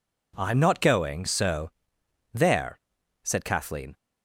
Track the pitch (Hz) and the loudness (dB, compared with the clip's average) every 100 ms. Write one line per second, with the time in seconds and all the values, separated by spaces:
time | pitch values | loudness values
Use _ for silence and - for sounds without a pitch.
0 | _ _ _ - 95 123 165 - 160 110 | _ _ _ -6 0 2 2 4 4 4
1 | 76 73 92 - 98 78 80 _ _ _ | 0 -4 -4 0 0 0 -6 _ _ _
2 | _ _ _ 113 170 101 64 - _ _ | _ _ _ 0 2 2 -2 -12 _ _
3 | _ _ - 98 - 87 - 76 67 - | _ _ -6 -6 -2 -4 -4 -10 -10 -18
4 | _ _ | _ _